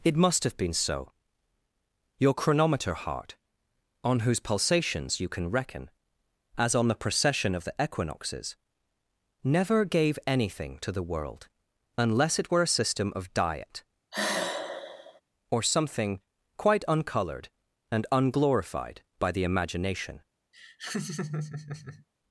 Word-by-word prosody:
It 165 -2 +4
must 175 0 +5
have 130 - -1
been 90 -4 -2
so. 70 -4 0 1.1
Your 135 +1 +5
chronometer 155 -1 +2
heart, - - -8 0.7
on 125 0 +2
whose 120 0 +2
pulsations 100 - +1
you 90 -1 -4
can 85 -3 -5
reckon 130 - -3 0.7
as 120 +2 +3
on 120 -1 +4
the 110 -2 0
procession 110 -3 +2
of 90 - -6
the - - -7
equinoxes, - - -4 0.9
never 190 +10 +3
gave 155 -5 +2
anything 105 - -1
to - - -5
the 95 -2 -4
world 80 -3 -7 0.5
unless 120 - +3
it - - -3
were 175 0 +5
a 175 - +1
system 105 -6 +2
of 95 0 -8
diet, - - -2 1.7
or 120 -1 +1
something 110 - +1 0.4
quite 210 -1 +4
uncoloured 155 -1 -1 0.4
and 110 -1 0
unglorified 130 - +1 0.2
by - - +1
the 95 - -1
imagination. 90 +1 -2
120 Hz, 115 wpm, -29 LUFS, 95-150 Hz, 1.7 s, must